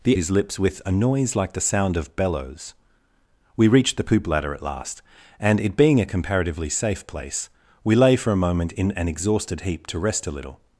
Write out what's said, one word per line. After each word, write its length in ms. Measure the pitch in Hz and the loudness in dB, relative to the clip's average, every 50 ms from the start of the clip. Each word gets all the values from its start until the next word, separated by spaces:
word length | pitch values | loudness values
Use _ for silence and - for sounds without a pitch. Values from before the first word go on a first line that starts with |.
| _ | _
The 140 | 120 | 2
his 180 | 127 92 82 82 | 2 2 0 2
lips 300 | 95 98 101 - - - | 2 0 0 0 -4 -2
with 220 | 95 92 - - - | -2 -2 -2 -2 -4
a 80 | 98 | -2
noise 440 | 95 98 113 127 135 135 135 117 - | 0 2 2 2 2 0 -2 0 0
like 180 | 107 95 95 - | -2 -2 -2 -4
the 60 | 95 | -6
sound 340 | - - - 101 98 95 87 | -4 -2 0 0 0 0 0
of 180 | 85 78 - _ | -2 -4 -6 _
bellows. 580 | - 95 92 82 69 65 64 - - - - - _ _ _ _ _ _ _ _ _ _ _ _ _ _ _ _ | -2 -2 -2 -2 -4 -6 -10 -14 -16 -18 -20 -20 _ _ _ _ _ _ _ _ _ _ _ _ _ _ _ _
We 100 | - 113 | 4 4
reached 300 | 110 117 135 127 - - | 6 6 6 4 2 -4
the 80 | - - | -6 -2
poop 240 | - 113 104 78 85 | 0 0 0 2 0
ladder 260 | 78 76 73 73 71 | -2 -2 -2 -4 -8
at 80 | 69 | -6
last, 400 | 71 73 69 65 62 - - - _ _ - - - - _ _ | -8 -8 -8 -8 -10 -12 -14 -16 _ _ -20 -20 -20 -20 _ _
and 180 | 104 104 107 104 | 0 2 2 2
it 160 | 104 104 95 | 0 -2 2
being 240 | - 147 156 147 123 | 4 4 6 6 4
a 60 | 98 | 2
comparatively 600 | - - 92 85 - 101 95 85 87 78 78 80 76 | 2 -2 -4 -2 0 0 0 0 -2 -4 -4 -6 -4
safe 380 | - - - 107 95 - - | -4 -4 -2 -4 -4 -6 -8
place, 420 | - - 78 65 71 - - - - _ _ _ _ _ _ | -14 -14 -12 -12 -10 -10 -10 -10 -12 _ _ _ _ _ _
we 140 | _ 110 110 | _ 2 4
lay 200 | 117 131 131 131 | 6 6 6 6
for 160 | 127 - 113 | 4 2 0
a 40 | 101 | 2
moment 360 | 95 90 87 87 85 82 80 - | 2 2 2 2 0 -2 -2 -2
in 180 | - 92 98 | -2 -2 -2
an 160 | 98 87 85 85 | -2 -2 -4 -4
exhausted 540 | 78 76 87 104 107 101 - - 92 82 | -4 -2 -2 0 0 0 -2 -6 -8 -6
heap 240 | - 98 85 78 - | -4 -6 -6 -6 -8
to 120 | - - 82 | -10 -8 -4
rest 280 | 90 110 107 - - | -4 -2 -4 -4 -6
a 60 | 90 | -8
little. 280 | 71 71 65 67 65 _ _ _ _ | -10 -10 -12 -14 -16 _ _ _ _